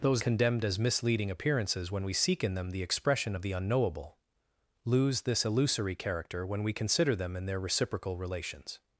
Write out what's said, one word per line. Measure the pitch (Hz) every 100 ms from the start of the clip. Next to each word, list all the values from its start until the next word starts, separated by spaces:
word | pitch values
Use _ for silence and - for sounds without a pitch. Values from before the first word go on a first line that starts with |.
Those | 139 127
condemned | 123 110 120 120
as | 107 95
misleading | 120 - 117 113 101
appearances | 92 147 139 98 95 90
when | 98
we | 95
seek | 92 - 185
in | 101
them | 92 92
the | 92
expression | 90 - - 139 -
of | 98
the | 98
Unknowable, | 92 95 127 107 80 - _ _ _ _ _ _ _
lose | 117 127 135 127
this | - 117 113
illusory | 110 139 - 98
character | 92 104 85 - 87
when | 92 101
we | 107
consider | 101 107 - 156
them | 101 90
in | 90 95
their | 95
reciprocal | 92 - 123 101 95 90
relations. | 92 90 - 73 - - _